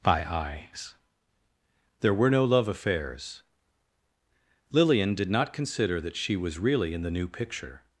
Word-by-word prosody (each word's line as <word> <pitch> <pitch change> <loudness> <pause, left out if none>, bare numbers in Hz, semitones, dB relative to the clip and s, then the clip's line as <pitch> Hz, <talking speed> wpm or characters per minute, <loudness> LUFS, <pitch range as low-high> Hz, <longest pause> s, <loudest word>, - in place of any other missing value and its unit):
By 80 - +3
eyes 75 -2 -8 1.0
THERE 105 -3 +3
WERE 120 +6 +4
NO 135 0 +5
LOVE 125 -2 +4
AFFAIRS 100 - -4 1.3
Lillian 140 -11 +4
did 100 -1 -3
not 110 +3 +1
consider 110 - -2
that 85 0 -8
she 105 +5 -1
was 90 -4 -5
really 115 - 0
in 85 - -6
the 85 - -4
new 90 +1 -3
picture. 115 +6 -9
100 Hz, 145 wpm, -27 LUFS, 85-125 Hz, 1.3 s, NO